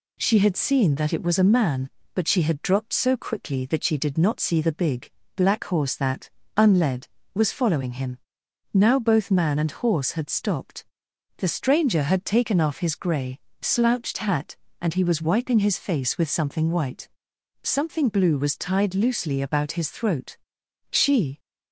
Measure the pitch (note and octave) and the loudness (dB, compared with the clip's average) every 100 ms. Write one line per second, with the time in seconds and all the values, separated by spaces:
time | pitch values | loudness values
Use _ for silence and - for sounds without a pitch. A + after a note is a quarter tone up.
0 | _ _ - A3 G3+ - - C#4 F#3 C#3+ | _ _ 0 4 2 0 -2 2 2 2
1 | D3+ - F3 E3+ F#3 B3 G3 C3 C3 - | -2 -2 -2 2 4 4 2 -2 -6 -12
2 | - - E3+ F#3+ D#3 D3 - G3 - - | -8 -6 -2 0 0 -2 0 0 0 -4
3 | B3+ C4 - G#3 - C3+ C3 D#3 - D3 | -2 -2 -2 -8 -4 -4 -2 -4 -2 -2
4 | D3 C#3+ F#3 - - E3 D#3+ D#3 E3 B2+ | -2 2 2 0 -2 0 0 0 -2 -2
5 | - _ - - F#3 G#3+ - F3 C#3 - | -8 _ -16 0 0 0 -2 -2 -2 -2
6 | C3+ C3 - - - - G#3+ F#3 D3+ B2+ | -2 -2 -10 -20 -4 2 4 4 2 -2
7 | - - _ G3 A3 - A#3+ D3+ B2+ B2 | -10 -20 _ -2 -2 0 0 0 -2 -4
8 | C3 B2 _ _ _ _ _ F#3+ G#3 C4 | -6 -6 _ _ _ _ _ 4 4 4
9 | A3+ A3 - F#3 D#3+ D3 D#3 - A#3+ E3+ | 4 2 2 2 2 0 -2 -2 0 0
10 | C3 E3 D3+ - - D#3 - - - _ | -2 -6 -6 -6 -4 -4 -6 -20 -20 _
11 | _ _ _ - F3+ - - D4+ D4 E3 | _ _ _ -6 -4 -2 0 2 2 0
12 | C#3+ F#3 - A3+ A#3+ F#3 D#3 - E3+ - | 2 0 2 0 2 2 2 0 -4 -4
13 | F3+ D3+ B2+ C3 - - - - A#3 B3 | -2 -2 -4 -8 -16 -10 -4 0 2 0
14 | - - G#3 D3+ - - - _ E3 E3+ | -4 -6 -2 -2 -4 -18 -20 _ -2 0
15 | F3 D#3+ D#3+ G#3 B3 A#3 G3+ - - D3+ | 0 0 0 0 2 2 2 -2 -4 -2
16 | C3 - E3 - C#3+ - D#3+ E3+ C3 - | -2 -2 -2 0 -2 0 0 0 -4 -6
17 | - _ _ _ _ _ - - D#4+ - | -20 _ _ _ _ _ -4 -2 -2 0
18 | C4+ G3 F#3 C#3+ C#3+ - - F#3+ G3+ F#3 | 0 2 2 2 -2 -4 -4 0 0 0
19 | A#3+ A#3+ D#3 C3+ C3+ D3 D3 - D#3+ - | -2 -2 -4 -4 -2 -2 -2 -4 -6 -4
20 | A3+ D3 - - _ _ _ _ _ - | -2 -2 -6 -20 _ _ _ _ _ -2
21 | - C#4 C#3+ C#3+ _ _ _ | 2 2 0 -6 _ _ _